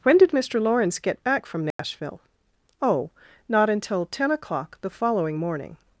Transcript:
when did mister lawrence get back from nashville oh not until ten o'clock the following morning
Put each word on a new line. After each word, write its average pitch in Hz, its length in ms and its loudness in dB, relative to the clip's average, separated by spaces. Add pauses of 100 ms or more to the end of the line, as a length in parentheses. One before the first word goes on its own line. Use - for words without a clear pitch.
when 294 140 6
did 370 160 8
mister 254 260 0
lawrence 220 380 2
get - 260 -4
back 262 220 -2
from 165 180 -6
nashville - 580 -8 (600)
oh 165 300 0 (360)
not 214 220 4
until 208 380 -2
ten 277 240 -2
o'clock 165 500 -6
the 190 80 -6
following 180 480 -2
morning 160 400 -6 (240)